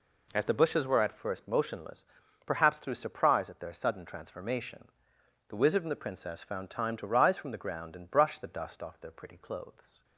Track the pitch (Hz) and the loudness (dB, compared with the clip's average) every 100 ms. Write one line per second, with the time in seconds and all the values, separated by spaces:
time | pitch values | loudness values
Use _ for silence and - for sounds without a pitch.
0 | _ _ _ 104 - - 160 160 131 127 | _ _ _ -2 0 4 4 4 2 4
1 | 107 - 110 92 - 120 147 95 80 - | 2 -2 -6 -6 0 0 0 -6 -10 -14
2 | _ _ _ _ - 143 156 - - 120 | _ _ _ _ -4 4 4 4 -6 -6
3 | 107 - 156 123 95 90 85 90 123 98 | -6 2 4 4 2 -8 -10 -2 -2 -2
4 | 85 85 82 87 101 123 - - - _ | -10 -12 -10 -10 -4 -4 -4 -14 -20 _
5 | _ _ _ _ _ 104 143 190 165 143 | _ _ _ _ _ 2 4 4 -2 -4
6 | 110 92 90 85 - 95 95 - 113 113 | -6 -6 -8 -8 -6 -6 -6 -4 -2 -2
7 | 101 117 156 185 143 104 101 82 82 90 | 2 4 6 4 -6 -6 -6 -6 -8 -12
8 | 87 139 151 - 90 85 80 - 85 - | 0 4 4 0 -8 -6 -8 -8 -10 -10
9 | 82 - - 87 - 95 - _ - - | -14 -12 -16 -16 -8 -6 -6 _ -20 -20
10 | _ | _